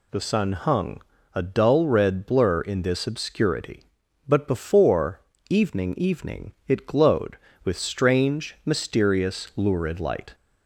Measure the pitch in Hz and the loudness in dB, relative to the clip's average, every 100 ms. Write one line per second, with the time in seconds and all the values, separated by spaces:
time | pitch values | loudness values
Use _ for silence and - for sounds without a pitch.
0 | _ 101 - 113 98 95 - 123 82 - | _ -6 -2 -2 -2 -2 0 0 -2 -10
1 | _ _ _ - 92 110 110 147 165 113 | _ _ _ -8 -2 2 4 4 4 4
2 | 101 92 - 131 110 82 - 95 90 90 | 2 0 0 2 4 2 -2 -4 -2 -4
3 | - 117 - - 107 78 - - _ _ | -6 -8 -12 0 0 0 -8 -18 _ _
4 | _ _ - 143 - 127 - 202 170 87 | _ _ 0 0 0 -6 2 4 6 4
5 | 76 98 _ _ _ 180 202 95 92 - | 0 -6 _ _ _ 0 0 -2 -4 -2
6 | 185 185 - - - _ - 131 - 135 | -4 -4 -8 -12 -14 _ -2 -2 0 2
7 | 151 82 - - _ _ - 87 - - | 4 2 -4 -14 _ _ -6 -4 -8 0
8 | 127 131 135 147 - - - 151 - 113 | 2 2 0 -2 -8 -8 -4 -4 -2 0
9 | 101 95 92 - - - 101 90 80 87 | 2 2 -2 -6 -12 -4 -2 0 -2 -4
10 | 76 52 - - _ _ | -6 -6 -10 -20 _ _